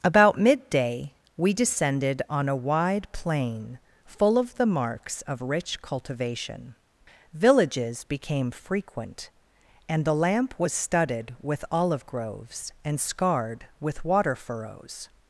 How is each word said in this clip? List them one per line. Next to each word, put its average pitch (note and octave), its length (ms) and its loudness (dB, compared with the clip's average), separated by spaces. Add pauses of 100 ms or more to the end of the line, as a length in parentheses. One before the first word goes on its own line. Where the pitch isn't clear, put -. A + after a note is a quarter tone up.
About G#3 360 8
midday C#3 720 2 (240)
we F#3 160 2
descended C#3 720 0
on C#3+ 220 -2
a C#3 60 0
wide D#3+ 560 0
plain A#2+ 680 -4 (260)
full G#3+ 360 4
of B3 180 -4
the B3+ 80 4
marks C3 600 -2
of B2+ 160 -6
rich C#3+ 400 -4
cultivation. B2 960 -8 (560)
Villages D#3 720 4
became C#3 460 -2
frequent, - 800 -8 (580)
and D#3 160 0
the D#3 100 2
lamp F#3+ 440 0
was E3+ 160 -2
studded B2 680 -2
with C#3+ 320 -4
olive E3 320 0
groves A2 680 -10 (100)
and D3 160 -2
scarred B2 680 -2 (120)
with D3 240 -4
water E3+ 320 2
furrows. - 720 -12 (220)